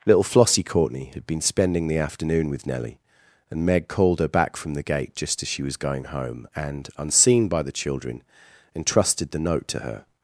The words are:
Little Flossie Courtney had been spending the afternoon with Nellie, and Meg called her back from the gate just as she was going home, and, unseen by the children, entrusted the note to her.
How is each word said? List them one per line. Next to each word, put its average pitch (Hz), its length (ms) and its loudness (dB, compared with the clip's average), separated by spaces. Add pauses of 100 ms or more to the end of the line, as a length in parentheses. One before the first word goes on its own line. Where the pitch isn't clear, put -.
Little 101 180 8
Flossie 113 400 6
Courtney 67 500 0
had - 140 -14
been 80 140 -4
spending 87 460 0
the 78 100 0
afternoon 80 520 -2
with 69 160 -8
Nellie, 62 340 -6 (520)
and 80 140 -2
Meg 87 220 2
called 90 320 2
her 82 80 2
back - 300 0
from 78 160 -8
the 71 80 -4
gate 71 340 -4
just - 280 -6
as 67 80 -8
she - 120 -6
was 69 140 -4
going 69 300 -4
home, 60 500 -8
and, 71 320 -8 (100)
unseen 107 520 4
by 82 120 0
the - 100 -6
children, 64 500 -6 (520)
entrusted - 580 0
the 80 80 -4
note 80 280 -2
to 64 120 -6
her. 57 260 -10 (180)